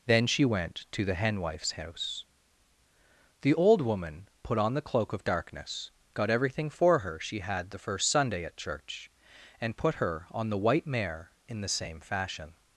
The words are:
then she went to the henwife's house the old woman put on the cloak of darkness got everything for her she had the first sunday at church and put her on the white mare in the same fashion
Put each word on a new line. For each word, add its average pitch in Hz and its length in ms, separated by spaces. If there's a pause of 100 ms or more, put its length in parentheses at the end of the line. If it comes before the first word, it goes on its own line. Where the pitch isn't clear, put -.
then 117 220
she 143 180
went 95 460
to 107 140
the 95 80
henwife's 92 600
house - 520 (1160)
the 139 120
old 190 280
woman 95 460 (160)
put 113 140
on 107 160
the 143 80
cloak - 320
of 107 100
darkness - 680 (220)
got 107 160
everything 135 400
for 175 300
her 82 200
she 110 200
had 92 300
the 98 80
first - 340
sunday 113 340
at - 140
church - 520 (500)
and 113 180
put 160 180
her 85 360
on 110 180
the 104 80
white 117 280
mare 92 460 (160)
in 110 140
the 95 60
same 82 320
fashion 92 540 (240)